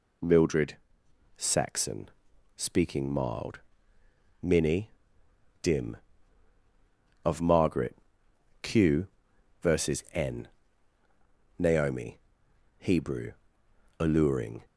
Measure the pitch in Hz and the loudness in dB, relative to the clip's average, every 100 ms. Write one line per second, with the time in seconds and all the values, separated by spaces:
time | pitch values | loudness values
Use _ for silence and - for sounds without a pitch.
0 | _ _ 85 85 82 78 73 - _ _ | _ _ 4 4 6 2 -2 -6 _ _
1 | _ _ _ - - - - - - 52 | _ _ _ -10 -2 -2 -2 -6 -8 -8
2 | 50 _ _ - _ - - 95 82 - | -14 _ _ -20 _ -12 -4 -2 -2 -2
3 | 69 71 62 55 - - - _ _ - | -4 -4 -4 -6 -10 -14 -20 _ _ -20
4 | _ _ _ _ 90 87 78 87 110 _ | _ _ _ _ 2 2 2 -2 -4 _
5 | _ _ _ _ _ _ 90 73 58 57 | _ _ _ _ _ _ -2 -2 -4 -14
6 | _ _ _ _ _ _ _ _ _ _ | _ _ _ _ _ _ _ _ _ _
7 | _ _ 82 78 85 85 78 - 62 - | _ _ -4 -2 4 4 4 0 -6 -8
8 | _ _ _ _ _ _ - 113 87 73 | _ _ _ _ _ _ -2 2 4 2
9 | 98 _ _ _ _ _ 85 76 - 69 | -2 _ _ _ _ _ 0 0 -2 -6
10 | - 85 69 60 58 _ _ _ _ _ | -6 -6 -6 -8 -14 _ _ _ _ _
11 | _ _ _ _ _ - 87 80 71 64 | _ _ _ _ _ -2 2 2 0 -4
12 | 57 - _ _ _ _ _ _ - 85 | -10 -16 _ _ _ _ _ _ 0 0
13 | 71 62 58 - _ _ _ _ _ _ | 0 -8 -10 -16 _ _ _ _ _ _
14 | 82 78 73 65 55 57 - | 2 4 2 0 -6 -12 -18